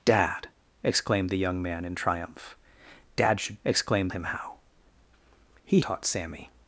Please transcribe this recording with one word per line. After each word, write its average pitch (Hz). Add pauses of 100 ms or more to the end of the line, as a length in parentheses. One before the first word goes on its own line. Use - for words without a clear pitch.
"Dad!" 101 (360)
exclaimed 101
the 95
young 92
man 87
in 87
triumph. 85 (600)
Dad 110
should -
exclaimed 101
him 87
how. - (1040)
He 185
taught -
Sammy. 82 (160)